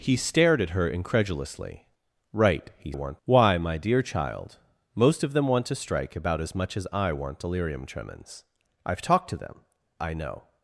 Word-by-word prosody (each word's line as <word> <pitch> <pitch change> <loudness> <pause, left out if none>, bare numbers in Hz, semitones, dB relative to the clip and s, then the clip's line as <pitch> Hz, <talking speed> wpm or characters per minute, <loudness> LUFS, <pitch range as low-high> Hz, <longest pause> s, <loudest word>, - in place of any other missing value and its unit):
He 130 -2 +2
stared 160 +3 +5
at 90 -4 -2
her 90 -2 0
incredulously. 90 - -3 0.5
"Right?" - - +3
he - - -11
want. 70 +1 -8
"Why, 120 -7 +7
my 85 -1 -3
dear 115 +11 +2
child, 75 - -6 0.4
most 145 +9 +4
of 145 - -6
them 145 -3 +2
want 125 -1 +2
to 135 +1 -4
strike - - -4
about 80 -2 -2
as 80 +3 -7
much 95 +2 -4
as 95 -3 -5
I 100 -1 0
want 70 -1 -7
delirium 85 -7 -5
tremens. - - -13 0.4
I've - - -4
talked - - +3
to - - -5
them, - - -16 0.3
I 80 -1 -4
know." 80 -4 -9
90 Hz, 180 wpm, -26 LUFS, 80-125 Hz, 0.5 s, Why